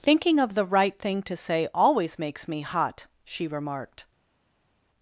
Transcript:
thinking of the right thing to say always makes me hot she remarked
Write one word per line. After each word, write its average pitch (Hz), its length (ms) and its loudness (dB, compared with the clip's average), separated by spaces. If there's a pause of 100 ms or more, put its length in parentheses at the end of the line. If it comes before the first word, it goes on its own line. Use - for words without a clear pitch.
thinking 311 360 4
of 233 160 0
the 202 100 2
right 190 320 2
thing 196 260 -4
to 175 140 -8
say 165 380 -2
always 196 420 2
makes 151 300 -8
me 156 140 -6
hot 151 440 -4 (200)
she - 240 -8
remarked 143 560 -8 (960)